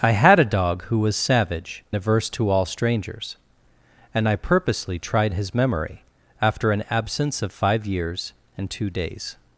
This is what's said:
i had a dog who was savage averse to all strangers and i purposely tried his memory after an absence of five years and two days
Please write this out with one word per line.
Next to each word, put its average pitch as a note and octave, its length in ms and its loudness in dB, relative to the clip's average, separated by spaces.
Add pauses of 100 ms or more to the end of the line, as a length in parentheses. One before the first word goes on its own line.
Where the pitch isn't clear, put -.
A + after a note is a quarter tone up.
i A#2+ 80 4
had D#3 280 8
a D3 60 6
dog F#2 400 0
who A2+ 120 -2
was G#2+ 180 0
savage F#2 680 -2 (100)
averse A2 360 0
to G#2+ 200 -2
all F#2+ 140 4
strangers - 720 -4 (800)
and A2 160 2
i G#2 80 2
purposely A#2 600 0
tried G#2+ 360 0
his F#2+ 200 -4
memory A#2 480 -2 (380)
after A2 320 2
an G#2 180 0
absence A#2 520 -2
of G2+ 100 -6
five G#2+ 340 0
years F2+ 460 -4 (240)
and G2 140 -6
two G#2 200 -4
days F2+ 460 -6 (220)